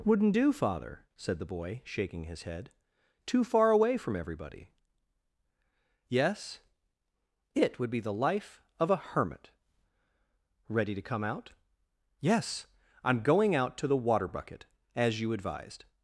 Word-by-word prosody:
"Wouldn't 215 -1 +5
do, 260 +7 +5
father," 95 - -4
said - - -4
the - - -7
boy, 90 +8 -8
shaking 90 -6 -5
his 85 -1 -11
head. 85 -1 -10 0.6
"Too 250 -1 +3
far 225 0 +5
away 220 +4 +5
from 115 - -4
everybody." 85 -2 -10 1.4
"Yes, - - 0 0.9
it - - +2
would 125 -2 -2
be 120 -1 -2
the 110 -3 -4
life 140 - -1 0.2
of 165 +2 +2
a 195 - +6
hermit. - - -3 1.2
Ready 110 -2 0
to 100 - -7
come 110 0 -4
out?" 105 - -5 0.7
"Yes, - - +1 0.4
I'm 125 -2 +3
going 190 - +5
out 125 -3 +1
to 145 - -2
the 140 - +4
water 115 -7 +2
bucket, - - -11 0.3
as 115 -2 +2
you 115 0 -1
advised." 95 -4 -7
120 Hz, 140 wpm, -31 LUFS, -, 1.4 s, a